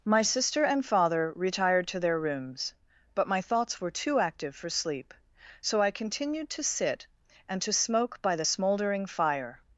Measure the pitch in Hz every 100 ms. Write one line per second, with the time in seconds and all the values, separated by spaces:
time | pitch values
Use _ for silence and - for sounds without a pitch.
0 | 214 220 214 254 254 294 294 277 262 202
1 | 170 165 160 170 185 185 185 185 180 190
2 | 175 165 156 139 131 127 - _ _ _
3 | _ - - 190 - 233 233 - 180 -
4 | 294 277 175 - 147 - 170 - 165 139
5 | - - _ _ - - - 214 202 202
6 | 220 - 285 302 302 - 294 - 165 -
7 | - _ _ - - 190 214 202 - 226
8 | 240 - 196 165 156 - 190 202 202 202
9 | 190 - 160 143 123 127 _